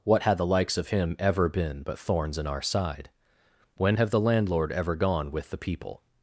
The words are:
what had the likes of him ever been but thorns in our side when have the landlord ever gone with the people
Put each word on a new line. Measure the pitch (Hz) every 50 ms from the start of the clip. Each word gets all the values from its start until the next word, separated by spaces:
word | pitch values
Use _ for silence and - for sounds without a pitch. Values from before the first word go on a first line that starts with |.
| _
what | 104 107 107 -
had | 107 98
the | 85 90
likes | 87 95 92 92 - -
of | 90 85 -
him | 107 101 90 82 80 -
ever | 98 98 90 95 87
been | 80 - 92 85 78 69 69 71
but | - - -
thorns | - - 95 82 76 78 69
in | 76 76
our | 73 71 65
side | - - - 98 92 80 71 - - - _ _ _ _ _ _ _ _ _ _ _ _ _
when | - 95 98 107
have | 104 117 104
the | 117 107
landlord | 107 117 117 113 104 92 87 82 80 76
ever | - 90 82 85 85
gone | 80 95 95 90 80 73 71
with | 71 76 - -
the | -
people | - - - 85 - - 50 50 - _ _ _ _